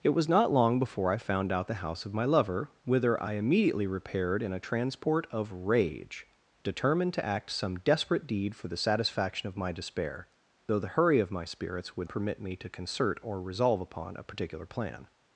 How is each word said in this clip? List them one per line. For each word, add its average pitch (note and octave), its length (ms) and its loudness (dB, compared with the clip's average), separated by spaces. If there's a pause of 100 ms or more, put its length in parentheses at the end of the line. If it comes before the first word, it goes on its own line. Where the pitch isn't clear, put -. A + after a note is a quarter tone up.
It D#3 60 6
was D3+ 200 2
not G3 220 4
long B2 280 6
before G2 320 0
I G2+ 60 2
found G2 340 0
out F#2 180 0
the F#2+ 160 -4
house E2 220 -6
of G2+ 80 -6
my A2 100 0
lover, B2 460 2 (160)
whither B2 360 2
I G#2+ 120 -4
immediately A#2 520 2
repaired F#2+ 560 -2
in G2+ 120 -2
a F#2 60 -4
transport C3+ 720 -2
of A2 220 -4
rage, F#2 760 0 (380)
determined E3+ 520 0
to - 100 -2
act G2+ 260 -2
some F#2 300 -4
desperate D#3 440 2
deed G#2 300 -2
for - 140 -10
the E2+ 80 -6
satisfaction G#2+ 720 0
of F#2 80 -8
my F#2 160 -2
despair, E2+ 560 -6 (380)
though G#2 120 2
the F#2+ 160 -6
hurry D#3+ 240 6
of F#2+ 120 0
my F2+ 120 -4
spirits F2+ 540 -8
would F2 120 -4
permit G#2 320 -4
me F#2 160 -6
to - 140 -12
concert - 500 -2
or G#2 200 -6
resolve F#2+ 400 0
upon F2 360 -10
a - 60 -12
particular E2 420 -8
plan. C2+ 440 -8 (260)